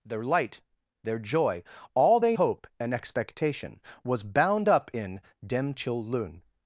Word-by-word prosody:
Their 110 -1 -7
light, 125 - 0 0.4
their 110 0 -3
joy, 110 - 0 0.3
all 235 - +7
they 230 -1 +3
hope 225 - +1
and 120 +1 -3
expectation 145 +4 -4 0.2
was 125 -4 -2
bound 205 - +3
up - - +5
in 100 -5 -7 0.3
"dem 130 +6 -2
chil 120 -1 -3
lun." 110 -8 -5
120 Hz, 145 wpm, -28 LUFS, 110-140 Hz, 0.4 s, all